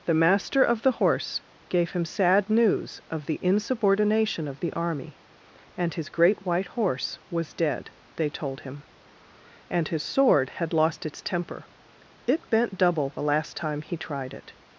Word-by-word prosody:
The 165 - +2
master 195 - +4
of 235 -2 +1
the 265 +1 +4
horse - - 0 0.3
gave 175 -2 +1
him 175 -2 -1
sad 190 +3 +3
news 220 -1 +2
of 155 -3 -5
the 155 - -2
insubordination 210 - +2
of 140 0 -8
the 170 - -2
army; 170 -5 -4 0.6
and 175 -2 -1
his 160 -4 -5
great 190 +4 +3
white 180 +1 0
horse 190 - -2
was 165 -2 -3
dead, 160 -4 -2 0.3
they 155 -2 0
told 140 -2 -6
him; 140 +2 -10 0.9
and 170 -3 0
his 160 -2 -1
sword 150 - +4
had 170 -1 -3
lost 160 0 +2
its 155 - -7
temper: 175 -2 -4 0.6
it 275 +6 0
bent 225 -4 +2
double 170 -7 +2
the 145 - -7
last 150 +1 0
time 150 -2 -3
he 170 +2 -6
tried 140 -5 -6
it! - - -13
170 Hz, 165 wpm, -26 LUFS, 155-200 Hz, 0.9 s, master